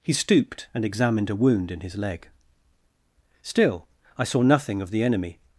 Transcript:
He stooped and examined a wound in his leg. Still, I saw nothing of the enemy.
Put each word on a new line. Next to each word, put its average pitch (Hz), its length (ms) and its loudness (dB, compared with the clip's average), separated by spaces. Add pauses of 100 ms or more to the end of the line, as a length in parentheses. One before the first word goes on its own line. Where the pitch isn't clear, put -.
He 160 100 -2
stooped - 600 0
and 117 100 -4
examined 107 460 0
a 104 60 -2
wound 104 340 2
in 87 120 -10
his 90 140 -12
leg. 101 320 -6 (1160)
Still, 131 420 0 (320)
I 127 60 -2
saw 123 180 0
nothing 127 380 2
of 95 120 -8
the 110 120 0
enemy. 92 360 -4 (180)